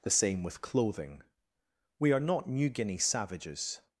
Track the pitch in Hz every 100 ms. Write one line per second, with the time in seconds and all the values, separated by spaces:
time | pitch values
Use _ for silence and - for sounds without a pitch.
0 | 110 - 101 95 87 - - 131 113 95
1 | 71 71 - _ _ _ _ _ _ _
2 | 147 135 151 180 - 131 143 120 107 90
3 | - 123 101 90 82 71 - - _ _